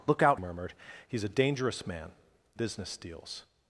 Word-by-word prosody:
"Look 150 +2 +6
out 140 -8 +8
murmured. 90 -1 -8 0.3
"He's 115 -4 -3
a 105 - -1
dangerous 135 +4 +2
man, 85 -4 -8 0.4
business - - -4
deals." - - -11
105 Hz, 145 wpm, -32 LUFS, 90-140 Hz, 0.4 s, out